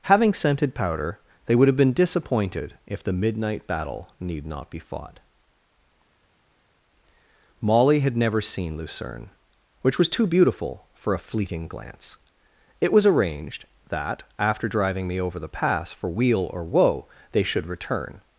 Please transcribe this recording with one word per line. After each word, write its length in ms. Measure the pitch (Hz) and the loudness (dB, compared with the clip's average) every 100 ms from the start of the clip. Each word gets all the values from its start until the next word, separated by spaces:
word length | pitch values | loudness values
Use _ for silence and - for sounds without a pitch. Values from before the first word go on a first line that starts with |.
Having 280 | - 202 220 | 6 6 6
scented 400 | - 151 139 143 | 4 0 2 0
powder, 460 | - 92 78 76 104 _ _ | 0 -2 -2 -4 -6 _ _
they 100 | - | 2
would 120 | 120 135 | 6 6
have 100 | 135 | 6
been 160 | 135 | 4
disappointed 840 | 123 180 175 - 117 98 78 71 - - | 4 2 0 0 0 0 -4 -8 -14 -10
if 160 | 101 | -6
the 100 | - | -2
midnight 540 | 92 107 110 107 110 - | 0 0 0 -4 -4 -4
battle 440 | 82 73 53 - _ | -6 -4 -8 -12 _
need 260 | 90 80 | -6 -6
not 260 | 76 73 - | -6 -10 -10
be 80 | 82 | -14
fought. 400 | - - - - _ _ _ _ _ _ _ _ _ _ _ _ _ _ _ _ _ _ _ _ _ _ _ _ | -10 -12 -12 -20 _ _ _ _ _ _ _ _ _ _ _ _ _ _ _ _ _ _ _ _ _ _ _ _
Molly 400 | 107 113 131 151 | 2 4 6 4
had 160 | 135 117 | 2 2
never 240 | 117 110 | 0 0
seen 360 | - - 87 78 | -2 -6 -6 -6
Lucerne, 540 | 80 - 69 57 98 _ _ _ _ _ | -10 -10 -10 -12 -16 _ _ _ _ _
which 140 | 135 - | -2 2
was 120 | 170 | 0
too 180 | - 214 | 2 2
beautiful 600 | 175 151 - 73 64 _ | 4 4 2 -10 -10 _
for 200 | _ - | _ -4
a 60 | 92 | -4
fleeting 500 | - 110 95 82 82 | -4 -6 -4 -6 -8
glance. 480 | 57 55 - - - _ _ _ _ _ _ | -12 -14 -16 -18 -18 _ _ _ _ _ _
It 100 | 170 | 4
was 160 | 214 202 | 6 6
arranged 600 | 156 92 73 73 - - _ _ | 4 2 -2 -10 -14 -18 _ _
that, 340 | 78 73 - - - | -6 -6 -8 -12 -2
after 300 | 104 107 113 | -2 0 -2
driving 400 | 107 95 95 92 | 0 0 -2 -4
me 140 | 92 | -2
over 180 | 90 85 | -4 -6
the 100 | 76 | -10
Pass, 440 | - 151 90 82 | -4 -2 -2 -4
for 160 | - 92 | -8 -6
weal 400 | 90 123 107 87 | 0 2 2 -2
or 120 | 90 | -6
woe, 420 | 82 143 147 69 - - _ | -2 2 2 0 -10 -20 _
they 120 | 110 | -2
should 240 | 98 98 87 | 0 -4 -6
return. 540 | 87 - 107 65 - _ | -10 -6 -6 -6 -14 _